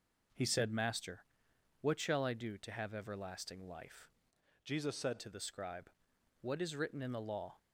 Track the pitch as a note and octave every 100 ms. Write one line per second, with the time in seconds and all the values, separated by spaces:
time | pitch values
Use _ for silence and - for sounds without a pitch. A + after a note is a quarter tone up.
0 | _ _ _ - B2 - A2 A2 A#2 -
1 | - F2+ - _ _ _ _ _ C#3 D#3
2 | - D3 C3 A#2 A#2 G2 - A2+ G#2+ G#2+
3 | G#2 G2+ F#2+ F#2 - F#2 F#2 E2 - -
4 | - _ _ _ _ _ - D3+ D3 -
5 | C3 A#2+ G#2+ F#2+ - - F#2 F2+ F2+ _
6 | _ _ _ _ A#2+ D3+ F3 D3 D#3 C#3+
7 | B2+ A#2+ G#2+ G#2 F2+ - _